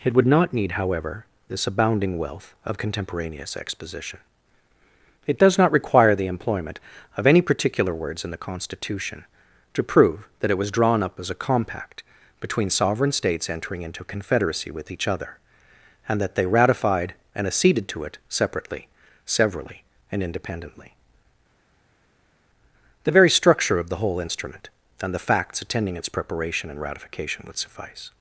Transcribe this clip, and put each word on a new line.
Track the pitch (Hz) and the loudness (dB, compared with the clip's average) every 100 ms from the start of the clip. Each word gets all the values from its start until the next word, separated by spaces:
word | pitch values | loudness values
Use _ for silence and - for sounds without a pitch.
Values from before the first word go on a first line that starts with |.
It | 135 | 4
would | 120 123 | 4 4
not | 151 180 | 4 2
need, | 120 95 | -2 -4
however, | 95 95 85 78 101 - _ _ | -2 -2 -2 -4 -10 -16 _ _
this | 104 - | -6 -4
abounding | 98 113 110 95 87 | 0 2 2 0 -2
wealth | 76 80 - _ | -6 -8 -18 _
of | - - | -10 -6
contemporaneous | 110 104 92 85 82 76 69 | -4 -6 -6 -6 -6 -8 -10
exposition | - - - 82 78 - - _ _ _ _ _ _ _ _ _ _ - | -10 -10 -12 -12 -12 -12 -14 _ _ _ _ _ _ _ _ _ _ -4
it | 135 | 4
does | 196 180 | 6 6
not | 180 | 4
require | 143 - 127 113 | 4 6 8 8
the | 98 95 | 6 0
employment | 90 - 101 80 - - - - - | -4 -2 -2 -4 -12 -18 -20 -12 0
of | 113 | 6
any | 170 | 6
particular | 175 143 135 - 95 | 6 0 0 0 -2
words | 80 76 82 | -2 -6 -6
in | 87 | -8
the | 85 | -8
Constitution | - 90 - - - 101 - 78 - _ _ _ _ | -10 -10 -10 -10 -8 -6 -8 -12 -18 _ _ _ _
to | - | -4
prove | - - 104 80 - _ | 4 6 6 4 -14 _
that | 107 | -2
it | 95 | 0
was | 101 | 0
drawn | 107 113 113 | 2 4 4
up | 92 - | 0 -4
as | 90 | -8
a | |
compact | 92 - 127 110 - - - _ _ _ _ | -6 0 0 0 -8 -14 -16 _ _ _ _
between | - - 98 | -6 -2 -2
sovereign | - 98 107 143 | 0 0 2 0
States | 135 95 82 - | 0 -2 -2 -4
entering | 80 - 87 | -6 -6 -8
into | 85 - | -8 -10
confederacy | 92 101 - 123 90 78 - | -10 -10 0 2 2 -2 -8
with | 78 - | -10 -10
each | 87 - | -6 -4
other, | 92 - - _ _ _ - - _ - | -4 -6 -14 _ _ _ -20 -20 _ -4
and | 107 | -2
that | 98 | 0
they | - | 0
ratified | 92 113 127 117 107 92 92 - _ | 2 6 6 4 0 0 -2 -10 _
and | - | -6
acceded | 98 - 185 139 98 | -4 2 4 4 -2
to | - | -10
it | 76 - _ | -10 -12 _
separately, | - 101 - - 76 - _ _ _ | -2 -2 -2 -8 -12 -12 _ _ _
severally, | - - 110 87 62 - _ _ _ | -4 2 2 0 -10 -18 _ _ _
and | 101 | -4
independently. | 90 82 - 85 82 - - _ _ _ _ _ _ _ _ _ _ _ _ _ _ _ _ _ _ _ _ _ | -4 -6 -8 -10 -10 -16 -20 _ _ _ _ _ _ _ _ _ _ _ _ _ _ _ _ _ _ _ _ _
The | - | 4
very | 170 180 | 6 6
structure | - 175 151 - 90 | 6 6 4 2 0
of | 85 | 0
the | 90 | -2
whole | 107 90 | -2 -2
instrument | 82 - - - - _ _ _ | -4 -8 -10 -14 -20 _ _ _
and | 95 | -4
the | 90 | -4
facts | - 104 90 - | 0 0 0 -10
attending | - 117 101 | -4 -2 -2
its | 87 - | -4 -6
preparation | - - 82 82 - 82 | -6 -4 -4 -4 -4 -6
and | 73 | -8
ratification | 73 73 - - 76 - - | -8 -8 -12 -10 -8 -8 -10
would | - | -10
suffice. | - - - - - _ | -10 -12 -16 -16 -20 _